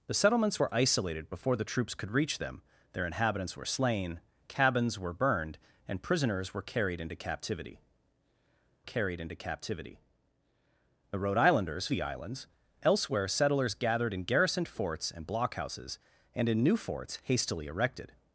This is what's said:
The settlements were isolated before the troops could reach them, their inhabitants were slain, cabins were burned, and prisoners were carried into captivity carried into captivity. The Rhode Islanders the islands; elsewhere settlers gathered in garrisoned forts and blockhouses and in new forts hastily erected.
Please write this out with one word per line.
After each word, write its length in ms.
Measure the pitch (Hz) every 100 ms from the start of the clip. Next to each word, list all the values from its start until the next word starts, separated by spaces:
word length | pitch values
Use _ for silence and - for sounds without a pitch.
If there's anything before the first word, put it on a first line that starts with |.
| -
The 60 |
settlements 480 | 131 202 233 214 -
were 140 | 143
isolated 560 | 113 131 - 92 80 -
before 280 | 90 135 120
the 80 |
troops 300 | 107 - 113
could 160 | - 98
reach 280 | 120 151 -
them, 220 | 67 65 _ _ _
their 140 | - 87
inhabitants 480 | 92 113 98 92
were 100 | -
slain, 560 | 65 - 127 107 90 85 _ _ -
cabins 520 | - 131 123 120 104
were 140 | 90
burned, 460 | 85 135 101 78 76 _ _ -
and 160 | 95
prisoners 500 | - 180 135 95 92
were 80 | 98
carried 400 | - 123 98 85
into 140 | 80
captivity 680 | 87 90 78 - 87 65 - _ _ _ _ _ _ _ _ _ _
carried 400 | - 120 98 87
into 140 | 82
captivity. 640 | 82 90 78 - 85 64 - _ _ _ _ _ _ _ _ _ _ _
The 80 | 98
Rhode 180 | 98 101
Islanders 500 | 156 143 85 78 -
the 140 | 98
islands; 460 | 71 65 82 131 - _ _ _
elsewhere 460 | 156 208 - 113 95
settlers 460 | - 143 139 127
gathered 400 | - 113 117 117
in 100 | 92
garrisoned 440 | 90 131 180 - 170
forts 420 | - 95 80 -
and 160 | 82 80
blockhouses 720 | 110 120 - 71 - 64 - _ _ _
and 140 | - 117
in 140 | 110
new 160 | 135 220
forts 400 | - 71 65 -
hastily 420 | - 127 - 87 73
erected. 460 | 85 127 - - - _